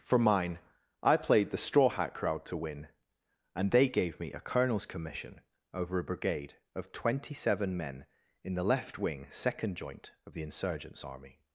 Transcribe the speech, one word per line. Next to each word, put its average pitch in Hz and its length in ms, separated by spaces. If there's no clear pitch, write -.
For - 160
mine, 95 400
I 147 120
played 113 360
the 107 60
straw 135 320
hat 90 260
crowd 80 300
to 92 120
win; 76 300
and 95 160
they 123 200
gave 92 280
me 82 140
a - 80
colonel's 123 460
commission - 560
over 90 260
a 82 60
brigade 87 500
of - 200
twenty 131 400
seven 98 420
men 69 300
in 92 140
the 90 80
left 117 340
wing 76 320
second - 460
joint - 380
of 80 100
the 80 100
insurgents 76 600
army. 67 380